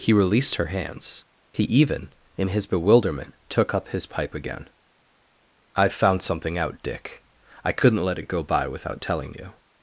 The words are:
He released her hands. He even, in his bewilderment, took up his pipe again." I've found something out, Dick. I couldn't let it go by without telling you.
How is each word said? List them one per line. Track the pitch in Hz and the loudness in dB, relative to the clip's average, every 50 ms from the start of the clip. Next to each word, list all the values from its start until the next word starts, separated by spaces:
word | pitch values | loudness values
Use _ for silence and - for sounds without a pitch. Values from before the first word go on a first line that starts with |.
He | - - 110 | 4 6 6
released | 104 98 90 101 123 139 - - | 6 6 4 4 2 2 0 0
her | - 85 | -2 -2
hands. | 76 92 95 87 - 80 - - - - - - _ _ _ _ _ _ | -2 -2 -6 -6 -6 -8 -8 -8 -8 -8 -10 -14 _ _ _ _ _ _
He | - | -2
even, | 107 - 107 135 151 - 76 73 - - _ _ _ _ _ | 0 4 4 4 4 4 0 -6 -6 -12 _ _ _ _ _
in | - 95 95 | -4 -2 0
his | 92 104 98 | 0 -2 0
bewilderment, | - 95 87 82 98 113 120 101 92 76 71 - - - _ _ _ | 0 -2 0 6 6 6 6 6 2 -4 -4 -8 -10 -16 _ _ _
took | - 117 107 - - | 0 0 0 0 -2
up | - - - | -4 -4 -4
his | - 92 - | -6 -6 -6
pipe | - - - 76 71 | -4 -4 -4 -4 -4
again." | - 78 67 65 - - - - _ _ _ _ _ _ _ _ _ _ _ _ _ _ _ _ _ _ _ _ _ | -6 -8 -8 -8 -10 -10 -12 -18 _ _ _ _ _ _ _ _ _ _ _ _ _ _ _ _ _ _ _ _ _
I've | - 98 98 | 2 2 2
found | - - 110 98 95 92 | 2 2 2 4 4 2
something | - - 87 82 - 82 85 | 0 -2 -2 -2 -4 -4 -2
out, | 87 82 76 - - | -2 -4 -4 -6 -8
Dick. | - - 58 - _ - - - _ _ _ _ _ _ - - - | -8 -8 -8 -8 _ -16 -20 -20 _ _ _ _ _ _ -20 -6 -4
I | - | -4
couldn't | 95 - - 127 107 98 87 | 0 4 4 4 4 4 0
let | 92 90 | -2 -2
it | - - - | -4 -6 -4
go | 95 85 | -4 -4
by | 76 - 80 73 69 67 | -2 0 0 0 0 -2
without | 65 - - - - - | -8 -8 -8 -8 -8 -8
telling | - - 90 78 71 71 73 | -4 -4 -4 -4 -4 -8 -12
you. | - - 101 - _ _ _ _ _ | -14 -16 -16 -18 _ _ _ _ _